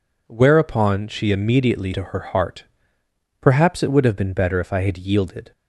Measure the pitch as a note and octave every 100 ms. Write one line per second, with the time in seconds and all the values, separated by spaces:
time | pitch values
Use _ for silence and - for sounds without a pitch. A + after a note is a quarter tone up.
0 | _ _ _ A2+ C3 D#3 D3+ A#2 G#2 G2
1 | G#2 - G#2+ G2 G#2 B2+ B2+ G#2 G2 F#2
2 | F#2+ F#2+ - G2 F2 - _ _ _ _
3 | _ _ _ _ C#3+ C3 E3+ - C#3+ C#3
4 | B2+ G2+ G2 F#2 F2+ F#2 F2 F#2+ G2 F2+
5 | F#2+ G2+ F2+ G#2+ - _